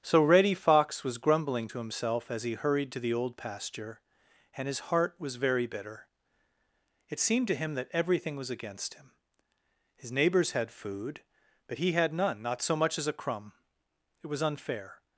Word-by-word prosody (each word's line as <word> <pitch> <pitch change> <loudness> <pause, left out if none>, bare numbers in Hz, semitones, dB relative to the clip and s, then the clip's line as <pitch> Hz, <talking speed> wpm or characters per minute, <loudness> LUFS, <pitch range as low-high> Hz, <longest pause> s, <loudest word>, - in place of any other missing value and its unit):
So 165 -2 +6
Reddy 185 +5 +8
Fox 155 -4 +5
was 125 -4 -4
grumbling 140 -5 +2
to 120 - -9
himself 115 +1 -3
as 115 -1 -4
he 120 -1 -2
hurried 140 +3 0
to 130 - -6
the 120 -1 0
Old 120 +1 -2
Pasture 110 0 -9 0.6
and 135 - -5
his 140 -1 -2
heart 170 +1 +2
was 140 -6 -6
very 125 -1 +1
bitter. 105 0 -11 1.0
It - - -7
seemed 235 +2 +3
to 190 - +1
him 155 -1 -4
that 125 0 -5
everything 170 -2 +1
was 130 -2 -7
against 105 -4 -7
him. - - -25 0.8
His 120 - -13
neighbors 170 +6 +4
had 115 0 -2
food, 100 -3 -9 0.5
but - - -8
he 180 +1 +2
had 165 -2 +3
none, 175 - 0
not 120 +1 -4
so 165 - +2
much 160 +1 +1
as 155 -2 -2
a 150 - +1
crumb. 105 -6 -7 0.7
It - - -10
was 150 0 -3
unfair. 130 -10 -4
135 Hz, 180 wpm, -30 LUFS, 120-160 Hz, 1.0 s, Reddy